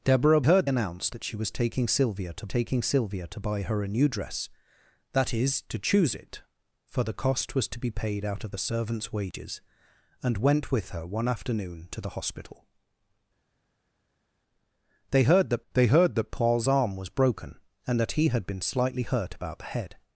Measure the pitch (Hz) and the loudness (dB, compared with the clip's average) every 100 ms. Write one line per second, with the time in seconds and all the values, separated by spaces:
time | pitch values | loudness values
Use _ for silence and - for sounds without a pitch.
0 | - 131 147 156 135 190 139 131 98 87 | 4 4 6 6 6 4 4 0 0 -4
1 | - 117 - 104 107 - 120 - 120 - | -8 -8 -8 -4 -4 0 0 0 0 2
2 | 127 98 90 - 101 120 120 127 - 139 | 0 0 -6 -6 -2 -2 0 -2 2 0
3 | 107 98 85 - 101 104 95 107 101 107 | 0 -4 -6 -6 -4 -2 -2 -2 0 2
4 | 143 107 82 - - - _ _ _ _ | 2 0 -6 -8 -12 -16 _ _ _ _
5 | _ 131 127 113 135 - _ 104 - 202 | _ -2 0 0 0 -2 _ -6 2 2
6 | 151 - - - _ _ _ _ _ 131 | 2 -2 -12 -20 _ _ _ _ _ -4
7 | 117 - 131 131 - 135 - 120 120 - | -4 0 0 0 -2 -4 -4 -4 -2 -2
8 | 110 104 101 98 104 101 - 117 110 113 | -2 -2 -4 -4 -6 -6 -4 -4 -2 -4
9 | - 107 98 - 82 - _ _ _ _ | -4 -4 -4 -8 -12 -14 _ _ _ _
10 | _ _ 127 107 135 147 - 120 - 82 | _ _ -2 2 4 2 2 -2 -2 -8
11 | 85 104 117 117 - 110 92 85 85 - | -6 -2 -2 -2 -2 -4 -4 -10 -10 -8
12 | 98 92 - - - - _ _ _ _ | -6 -6 -8 -10 -14 -18 _ _ _ _
13 | _ _ _ _ _ _ _ _ _ _ | _ _ _ _ _ _ _ _ _ _
14 | _ _ _ _ _ _ _ _ _ _ | _ _ _ _ _ _ _ _ _ _
15 | _ 135 123 156 117 117 _ 127 123 147 | _ 4 6 4 4 -2 _ 2 6 6
16 | 180 110 - - 117 120 117 139 113 95 | 4 2 -2 0 2 2 2 2 0 -2
17 | 92 - 131 117 - - _ _ - 120 | -6 2 2 2 -8 -14 _ _ -2 0
18 | 113 - 156 117 101 95 - 127 127 127 | 0 2 2 2 -2 -6 -4 -2 -2 -2
19 | 117 123 90 - 85 - - 123 92 - | -2 -2 -2 -6 -8 -8 -6 -6 -6 -14
20 | _ | _